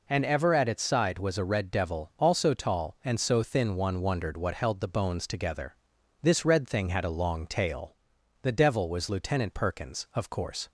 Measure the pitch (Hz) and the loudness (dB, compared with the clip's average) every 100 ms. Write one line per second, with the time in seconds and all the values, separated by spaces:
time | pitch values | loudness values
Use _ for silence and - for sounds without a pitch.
0 | _ 139 131 147 170 160 120 107 - 131 | _ 0 2 2 4 4 4 0 0 2
1 | 101 87 98 92 92 104 95 104 87 82 | 2 0 -2 -2 0 0 0 0 0 -2
2 | 78 _ 156 175 170 131 - 90 78 - | -8 _ 2 4 2 0 0 -2 -4 -6
3 | 127 113 - 120 110 139 117 92 95 92 | -4 -2 2 2 2 0 0 0 0 0
4 | 95 90 80 80 87 - 117 95 98 107 | 0 0 -2 -4 -4 -2 -2 -2 -2 0
5 | 95 87 - 90 87 76 67 _ _ _ | 0 -2 -6 -4 -4 -6 -10 _ _ _
6 | _ _ 156 170 156 160 127 110 90 92 | _ _ 2 2 4 2 2 -2 0 0
7 | 87 80 87 82 80 - 90 69 - _ | -2 0 0 -2 -4 -2 -2 -2 -10 _
8 | _ _ _ _ 131 113 151 113 85 87 | _ _ _ _ -4 4 4 4 -2 -2
9 | - 98 - 135 104 - 101 - 67 - | -2 -4 0 -2 0 0 -2 -2 -10 -10
10 | - - - - 87 - - | -6 -6 -4 -6 -6 -8 -10